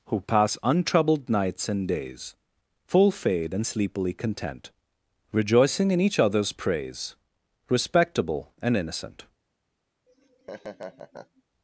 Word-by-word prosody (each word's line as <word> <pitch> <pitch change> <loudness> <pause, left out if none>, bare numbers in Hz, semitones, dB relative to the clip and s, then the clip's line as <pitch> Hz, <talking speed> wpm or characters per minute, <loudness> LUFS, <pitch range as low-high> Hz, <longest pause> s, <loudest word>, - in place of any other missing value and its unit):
Who 110 -4 -3
pass 105 +1 +2
untroubled 155 0 +2
nights 100 -2 -1
and 100 -3 -2
days 65 -5 -6 0.5
Full 195 +3 +5
fade 85 - -2
and 105 +4 -2
sleepily 100 -5 -3
content, 90 - -7 0.6
Rejoicing 120 - +3
in 180 -1 +2
each 205 +1 +1
other's 105 -2 +2
praise, 65 -1 -5 0.5
Respectable 170 +7 0
and - - +1
innocent. - - -7
110 Hz, 100 wpm, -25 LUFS, 95-160 Hz, 0.6 s, Full